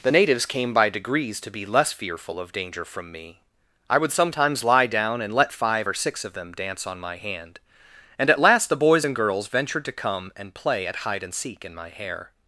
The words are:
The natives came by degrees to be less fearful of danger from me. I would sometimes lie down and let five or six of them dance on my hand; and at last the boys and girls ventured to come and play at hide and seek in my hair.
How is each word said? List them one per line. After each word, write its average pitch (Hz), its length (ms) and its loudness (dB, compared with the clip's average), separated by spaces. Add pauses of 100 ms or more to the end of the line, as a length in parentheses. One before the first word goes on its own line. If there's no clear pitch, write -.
The 131 80 4
natives 147 360 4
came 123 280 -4
by 110 160 6
degrees 110 520 -4
to 107 100 -12
be 101 140 -10
less 123 260 2
fearful 87 480 -8
of 90 140 -10
danger 90 320 -8
from 87 260 -12
me. 82 300 -16 (480)
I 131 100 4
would 156 140 0
sometimes 147 500 2
lie 127 240 6
down 110 340 -2
and 107 140 -6
let 139 160 4
five 110 380 -2
or 98 80 -2
six - 280 -4
of 98 100 -10
them 87 200 -12
dance 95 320 -8
on 92 140 -8
my 87 180 -8
hand; 85 420 -12 (600)
and 139 100 4
at 143 120 4
last 214 280 6
the 151 80 2
boys 151 300 6
and 139 100 0
girls 104 320 0
ventured 143 380 -4
to - 80 -6
come 95 440 -6
and 98 160 -14
play 113 360 -2
at - 180 -8
hide 101 160 -4
and 92 100 -10
seek - 320 -10
in 87 120 -14
my 85 140 -12
hair. 90 420 -10 (160)